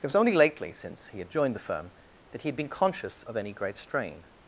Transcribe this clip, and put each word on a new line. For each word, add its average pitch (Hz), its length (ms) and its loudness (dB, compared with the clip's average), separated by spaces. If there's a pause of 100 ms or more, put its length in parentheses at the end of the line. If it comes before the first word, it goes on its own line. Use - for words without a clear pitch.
It - 40 -4
was 143 100 -2
only 196 160 8
lately, 151 420 6
since - 360 -12
he 101 100 -10
had 87 100 -8
joined 139 260 2
the - 140 -6
firm, 87 240 -4 (400)
that - 120 -10
he 156 60 -2
had 139 60 -4
been 147 140 -4
conscious - 560 -2
of 113 140 -8
any 104 160 -2
great 98 240 -4
strain. 82 480 -6 (240)